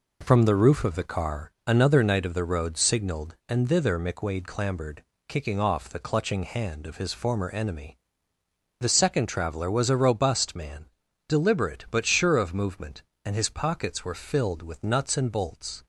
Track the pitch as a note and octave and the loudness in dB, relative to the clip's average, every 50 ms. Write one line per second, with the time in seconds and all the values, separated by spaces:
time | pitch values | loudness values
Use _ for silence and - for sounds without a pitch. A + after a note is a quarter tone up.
0 | _ _ _ _ - - C3 A#2+ A2+ G#2+ G#2 G2 G#2+ C3 D3+ - - G#2 E2 F#2 | _ _ _ _ 2 4 6 6 6 4 4 6 6 6 6 4 0 -4 -2 -4
1 | F2 - - F2+ E2 D#2 D2+ D2 D2+ - _ _ _ - A#2 A#2 B2+ C#3+ D3+ C#3 | -8 -4 -4 -4 -4 -4 -4 -6 -10 -14 _ _ _ 2 4 4 6 6 6 6
2 | A2+ G#2 G2 G2 F#2 F2+ E2 F2+ F2 E2+ F2+ E2+ E2 E2 D#2+ - - - B2 A#2 | 6 4 2 2 0 -2 -2 -2 -2 0 0 0 0 -2 -2 0 0 0 0 0
3 | G2+ F#2 E2 D#2 D#2 E2+ - _ _ - A#2+ B2 B2 B2 E3 F3+ D3 A2 F2 E2+ | -2 -4 -4 -4 -8 -10 -14 _ _ -2 0 0 2 2 2 2 2 2 0 0
4 | E2+ F2 F2 - - G#2 F#2+ F#2+ F2+ - - - G2+ G2 F#2 D#2+ D#2+ D2+ D2+ - | -2 -4 -4 -4 -4 -4 -4 -4 -6 -8 -6 -4 -2 -2 -2 -4 -6 -10 -10 -14
5 | _ _ _ _ _ - - D3 - A#2+ G2+ G2 G#2 G#2 F2 C#2 - - - - | _ _ _ _ _ -6 -6 -4 -4 -2 -2 0 2 0 0 -2 -4 -10 -12 -12
6 | - - - A2 - - G#2 F#2+ F2+ - - A#2+ A2+ F#2 D#2 D2+ D#2 D#2+ D#2+ - | -6 -2 -2 -2 0 0 -4 -4 -4 -4 -4 -4 -4 -4 -6 -8 -12 -12 -8 -8
7 | G2 F2+ - - - A#2+ A#2+ G#2+ F2+ F2+ - G#2 A2 G#2+ F2 D2+ D2 C#2+ - _ | -8 -8 -6 -4 -4 -2 -2 -2 -4 -4 -4 -4 -4 -4 -4 -8 -12 -14 -18 _
8 | _ _ _ _ _ _ _ _ _ _ _ _ _ _ _ _ A#2+ A#2+ - - | _ _ _ _ _ _ _ _ _ _ _ _ _ _ _ _ -2 2 4 4
9 | F#3 F#3 - E3 - - - G2 F2 E2 D2 D#2+ E2+ F2+ G#2 A#2+ A#2+ A#2+ C3+ B2 | 2 4 2 0 -2 0 -2 -2 -2 -2 -2 -4 -4 0 0 0 2 2 2 4
10 | C3 C3 A#2 G#2 C3+ C3+ C3 - - - - F#2 D#2 D2 D2 D2+ - - _ _ | 4 4 4 4 2 2 2 0 -2 -4 -6 -10 -10 -10 -12 -14 -16 -20 _ _
11 | _ _ _ _ _ - D#3 D3 D#3 G#3 A3+ D#3+ G#2+ D#2+ - - - - - A2+ | _ _ _ _ _ 0 0 2 4 4 2 2 0 -2 -4 -10 -10 -2 -2 0
12 | - - - - F3+ F3 D#3+ B2 G2+ E2 E2+ G2 G2+ G2 F2+ - D2+ D2+ C#2+ - | 0 2 2 2 4 4 4 4 2 0 0 -2 -2 -2 -2 -6 -12 -12 -12 -18
13 | _ _ _ _ _ G#2 G2+ A2 G#2+ - - - - D#3 E3+ - - F#2 - - | _ _ _ _ _ -4 -2 -2 -2 -4 -4 -2 -2 -2 -2 -2 -4 -6 -6 -6
14 | - F#2 E2+ - - - - C#3+ B2 G2 F2 D#2+ E2+ D#2+ D#2+ - - G#2+ A#2 C3 | -8 -8 -8 -8 -6 -2 0 0 0 0 -2 -6 -8 -12 -10 -6 -2 0 0 0
15 | C3+ - - D3 C3+ A#2+ G#2 G#2+ F#2 D2 - _ - - - - - | 0 -2 -2 -2 -2 0 0 -2 -4 -4 -6 _ -14 -14 -14 -12 -16